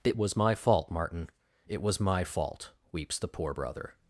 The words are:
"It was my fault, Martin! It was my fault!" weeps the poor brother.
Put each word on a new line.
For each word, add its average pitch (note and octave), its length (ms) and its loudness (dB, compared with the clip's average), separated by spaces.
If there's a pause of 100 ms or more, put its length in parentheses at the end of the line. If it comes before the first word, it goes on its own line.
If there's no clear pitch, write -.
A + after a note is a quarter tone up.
"It A#2 140 4
was G#2 180 0
my A2 220 4
fault, G2 340 4
Martin! E2 400 -4 (360)
It F2+ 160 -4
was G#2 180 0
my F#2+ 240 2
fault!" - 460 -4 (220)
weeps D#2 260 -6
the - 80 -4
poor D2 260 -4
brother. C#2 460 -8 (140)